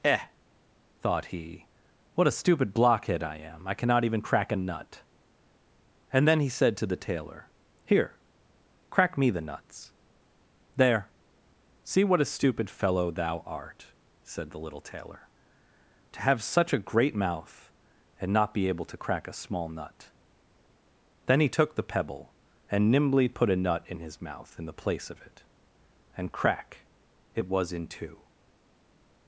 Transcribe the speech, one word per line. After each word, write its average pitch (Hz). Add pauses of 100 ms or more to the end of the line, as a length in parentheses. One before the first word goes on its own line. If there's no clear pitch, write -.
"Eh!" 135 (720)
thought 87
he, 85 (460)
"what 175
a 131
stupid 139
blockhead 113
I 78
am! 80
I 98
cannot 120
even 110
crack 107
a 104
nut!" 90 (1080)
and 135
then 156
he 147
said 120
to 104
the 92
tailor, 80 (320)
"Here, - (680)
crack 185
me 135
the 90
nuts." - (840)
"There, 120 (680)
see 190
what 180
a 139
stupid 117
fellow 90
thou 82
art!" - (300)
said 78
the 78
little 76
tailor, - (800)
"to -
have 135
such -
a 110
great 117
mouth, 87 (480)
and 92
not 107
be 95
able 85
to -
crack -
a 87
small 87
nut!" 80 (1120)
Then 139
he 143
took -
the 104
pebble 76 (320)
and 104
nimbly 135
put 117
a 95
nut 90
in 85
his 80
mouth 73
in 80
the 80
place 87
of -
it, - (680)
and 92
crack, - (480)
it 92
was 92
in 85
two! - (1000)